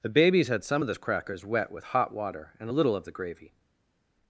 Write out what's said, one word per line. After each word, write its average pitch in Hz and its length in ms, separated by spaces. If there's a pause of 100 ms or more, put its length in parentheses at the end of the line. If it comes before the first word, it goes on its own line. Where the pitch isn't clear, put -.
The 113 60
babies 165 380
had 113 160
some 147 180
of 143 80
the 95 80
crackers 95 480
wet 107 280
with 101 120
hot - 320
water 92 460
and 113 100
a 117 40
little 127 260
of 90 80
the 87 80
gravy. 87 420 (760)